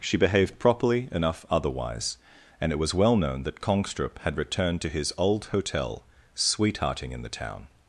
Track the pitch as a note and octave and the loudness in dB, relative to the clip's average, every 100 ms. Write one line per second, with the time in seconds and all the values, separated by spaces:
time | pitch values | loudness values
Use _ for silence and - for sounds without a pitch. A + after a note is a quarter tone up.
0 | - G2 F#2 G2 F#2+ - A#2+ A#2 A#2+ A#2+ | 0 2 4 6 2 4 4 4 2 0
1 | B2+ F2 D#2+ D#2+ - E2 D2 C2 A#1+ A#1 | -2 0 0 -2 0 0 0 -4 -6 -4
2 | - - - - - - D#2+ D2+ D#2 F2+ | -6 -8 -18 -20 -20 -4 -2 0 0 4
3 | G#2+ A#2 D2+ C2 C#2+ - - G2 G2 - | 4 4 2 -2 -6 -6 0 0 0 -4
4 | C2 - E2 D2+ D2 - F2+ F2 E2 D#2 | -6 -4 -4 -4 -4 0 0 0 -2 -4
5 | C#2 - F#2 G#2+ - G2+ - D#2 B1 A1 | -4 0 0 0 0 -4 -2 -4 -4 -8
6 | - - _ - - - G#2+ G#2 C#2+ B1+ | -14 -20 _ -4 -2 2 0 2 -2 -2
7 | B1+ B1 A#1 - A#1 G1+ G#1+ _ | -8 -8 -10 -10 -10 -10 -16 _